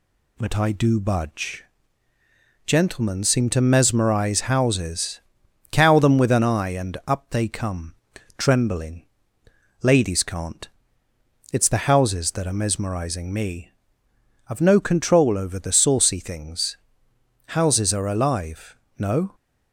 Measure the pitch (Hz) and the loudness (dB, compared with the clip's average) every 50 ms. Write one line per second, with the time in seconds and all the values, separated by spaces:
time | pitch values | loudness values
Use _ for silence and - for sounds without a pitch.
0 | _ _ _ _ _ _ _ _ 107 101 - 104 110 107 107 98 117 113 113 110 | _ _ _ _ _ _ _ _ -6 -4 -2 -2 0 -2 -2 0 0 2 2 0
1 | 98 107 101 87 80 76 _ - - - - - - _ _ _ _ _ _ _ | 0 -2 -2 -2 -4 -6 _ -10 -10 -10 -10 -14 -20 _ _ _ _ _ _ _
2 | _ _ _ _ _ _ _ _ _ _ _ _ _ - 143 156 185 175 - - | _ _ _ _ _ _ _ _ _ _ _ _ _ 0 2 2 2 0 -2 -4
3 | 117 104 92 92 101 - - 127 123 117 - 127 127 127 131 131 127 107 117 113 | -4 -4 -4 -4 -2 -2 0 0 0 0 2 2 2 4 4 4 4 2 2 2
4 | 113 110 107 104 104 104 104 - - 123 131 135 131 120 104 92 87 82 82 - | 2 2 2 0 0 -2 -2 -4 -2 -2 0 0 0 0 -2 -4 -6 -8 -8 -8
5 | - - - - _ _ _ _ _ _ _ _ _ _ - 147 156 160 156 151 | -8 -8 -10 -16 _ _ _ _ _ _ _ _ _ _ 2 4 6 6 6 6
6 | 143 143 135 135 127 113 123 117 113 117 117 107 95 92 92 92 92 95 90 - | 6 6 6 4 4 4 4 2 2 2 0 0 -2 -4 -6 -6 -6 -8 -8 -10
7 | _ - 139 139 _ _ - 117 117 107 - - - 107 95 87 80 80 - _ | _ -4 -4 -4 _ _ -4 -4 -4 -4 -4 -6 -6 -6 -6 -8 -10 -14 -18 _
8 | _ _ _ - _ _ _ - - 139 131 123 120 110 95 82 80 80 85 87 | _ _ _ -20 _ _ _ -2 2 2 2 2 2 0 -2 -4 -6 -10 -14 -18
9 | _ _ _ _ _ _ _ _ _ - _ _ _ _ _ _ - 127 135 135 | _ _ _ _ _ _ _ _ _ -20 _ _ _ _ _ _ 2 4 4 4
10 | 110 87 87 - - - - 85 82 82 - _ - - _ _ _ _ _ _ | 4 2 -2 -4 -4 -4 -6 -8 -8 -10 -12 _ -20 -20 _ _ _ _ _ _
11 | _ _ _ _ _ _ _ _ _ - - 120 - - 123 107 - - 139 139 | _ _ _ _ _ _ _ _ _ -6 -4 -2 0 0 0 -2 2 2 4 4
12 | 135 110 98 87 82 - - 104 92 90 95 101 107 104 - - 101 95 92 87 | 4 2 -2 -4 -6 -6 -6 -6 -6 -6 -4 -4 -2 -4 -4 -4 -4 -6 -6 -6
13 | 85 85 85 92 87 90 98 110 107 95 87 85 - _ _ _ _ _ _ _ | -6 -8 -8 -8 -8 -6 -6 -4 -6 -6 -8 -10 -14 _ _ _ _ _ _ _
14 | _ _ _ _ _ _ _ _ _ - 117 - 160 185 202 202 - - 170 170 | _ _ _ _ _ _ _ _ _ -14 -4 0 4 4 4 4 4 2 -2 -2
15 | - - 175 170 156 123 104 95 95 92 92 95 - 95 - - - 143 139 120 | 2 4 4 4 6 4 2 -2 -4 -6 -8 -8 -6 0 0 2 4 4 2 2
16 | - - 98 87 - - 87 80 76 80 85 - - - - _ _ _ _ _ | 2 0 -2 -4 -8 -10 -12 -12 -12 -12 -8 -6 -8 -8 -8 _ _ _ _ _
17 | _ _ _ _ _ _ _ _ _ - - 156 165 156 - 110 107 95 104 101 | _ _ _ _ _ _ _ _ _ -6 -2 0 2 2 2 2 0 0 -2 -2
18 | 98 101 101 107 127 147 135 101 85 80 80 - - - - _ _ _ _ - | -4 -2 -2 0 0 0 -2 -4 -6 -10 -14 -16 -20 -20 -20 _ _ _ _ -6
19 | 104 98 110 151 185 196 - _ _ _ _ _ _ _ | -4 -2 -2 -2 -2 -4 -10 _ _ _ _ _ _ _